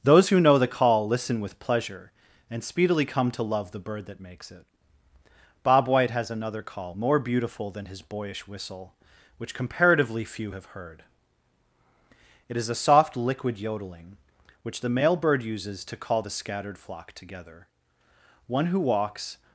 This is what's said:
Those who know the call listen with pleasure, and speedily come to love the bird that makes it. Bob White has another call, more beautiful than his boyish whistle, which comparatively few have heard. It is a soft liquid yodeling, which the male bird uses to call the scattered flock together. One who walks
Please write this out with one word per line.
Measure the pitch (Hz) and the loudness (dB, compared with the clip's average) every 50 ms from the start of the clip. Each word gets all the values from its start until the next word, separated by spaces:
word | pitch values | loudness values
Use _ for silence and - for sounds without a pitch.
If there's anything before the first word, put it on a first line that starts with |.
| - | 8
Those | 139 147 175 190 - | 8 8 8 8 6
who | 202 180 | 4 6
know | 170 151 143 | 8 8 8
the | 135 127 | 6 4
call | 120 - - 131 120 113 110 107 | 0 2 2 4 4 4 2 2
listen | 107 120 123 - - 123 113 | 0 -2 -2 0 -4 -4 -4
with | 101 98 - _ | -4 -8 -10 _
pleasure, | - - 120 117 113 - 98 - 117 - _ _ _ _ _ _ _ _ | -4 -2 -2 -2 -2 -6 -12 -16 -18 -20 _ _ _ _ _ _ _ _
and | 117 117 - | -12 -10 -10
speedily | - - 170 180 175 180 156 143 | -8 0 0 2 2 2 0 0
come | - - 135 123 123 | 0 0 0 0 0
to | 120 - 117 | 0 -2 -4
love | 107 110 107 101 92 | -2 -2 -4 -4 -6
the | - 104 | -12 -12
bird | 90 - - 104 98 | -10 -8 -10 -10 -10
that | 98 98 - | -14 -16 -16
makes | 92 90 90 - - - | -16 -18 -18 -20 -20 -20
it. | 92 87 - _ _ _ _ _ _ _ _ _ _ _ _ _ _ _ _ _ _ _ _ | -20 -20 -20 _ _ _ _ _ _ _ _ _ _ _ _ _ _ _ _ _ _ _ _
Bob | 131 131 135 127 | 6 6 6 6
White | 127 131 131 127 117 | 6 4 4 4 2
has | 113 120 113 - | 0 -4 -4 -4
another | 117 110 110 110 107 110 104 | -6 -6 -6 -6 -6 -8 -10
call, | - - 104 92 90 87 | -10 -12 -10 -10 -10 -8
more | 98 117 127 147 147 | -4 0 2 2 0
beautiful | 120 120 120 123 120 113 - - 107 101 | 0 0 -2 -2 -2 -4 -6 -8 -10 -8
than | 90 107 101 | -8 -10 -12
his | 90 95 95 | -12 -14 -16
boyish | - _ 104 104 104 98 95 - - | -14 _ -10 -8 -8 -8 -10 -12 -14
whistle, | 101 101 95 - - 98 92 95 87 _ _ _ _ _ _ _ _ _ | -14 -14 -14 -12 -12 -12 -14 -16 -18 _ _ _ _ _ _ _ _ _
which | _ 117 - - | _ -12 -12 -8
comparatively | - 127 120 - - 175 175 170 147 139 110 113 113 110 | -8 -8 -8 2 4 6 6 6 4 2 0 -2 -6 -6
few | - - - 110 104 | -8 -8 -10 -10 -8
have | 95 95 92 | -10 -12 -14
heard. | - - 98 90 82 80 82 - _ _ _ _ _ _ _ _ _ _ _ _ _ _ _ _ _ _ _ _ _ _ _ _ _ _ _ _ | -14 -16 -14 -14 -14 -18 -20 -20 _ _ _ _ _ _ _ _ _ _ _ _ _ _ _ _ _ _ _ _ _ _ _ _ _ _ _ _
It | _ 123 | _ -6
is | 123 110 113 | -6 -4 -4
a | 117 | -6
soft | - - - 147 147 156 - - | -2 4 6 6 6 6 4 -4
liquid | 123 120 127 131 - - 127 110 | -2 -2 -2 -2 -2 -4 -4 -4
yodeling, | 98 104 110 110 104 101 92 87 82 82 90 101 _ _ _ _ _ _ _ _ _ | -4 -6 -6 -6 -6 -8 -12 -14 -16 -20 -20 -20 _ _ _ _ _ _ _ _ _
which | _ 117 110 - | _ -10 -8 -4
the | - 120 | -2 0
male | 120 127 139 160 180 | 2 4 4 4 2
bird | 165 165 156 143 131 | 4 2 2 2 2
uses | 113 113 110 101 92 104 98 90 - | 0 -6 -8 -6 -8 -10 -10 -10 -12
to | - 123 | -14 -14
call | - - - 117 113 | -14 -4 -2 -2 0
the | 104 104 | 0 -4
scattered | - - - - 101 101 98 101 95 90 | -10 -10 -8 -8 -8 -8 -8 -10 -14 -14
flock | - - 95 82 82 - - | -14 -14 -14 -14 -14 -18 -20
together. | - 92 87 95 90 85 82 80 85 90 _ _ _ _ _ _ _ _ _ _ _ _ _ _ _ _ - | -20 -18 -16 -16 -16 -16 -18 -20 -20 -20 _ _ _ _ _ _ _ _ _ _ _ _ _ _ _ _ -4
One | 117 135 160 | -2 0 0
who | 175 180 196 | 0 0 0
walks | 165 127 110 101 104 104 - - - - - _ _ _ | 2 2 2 0 0 -4 -6 -12 -14 -14 -14 _ _ _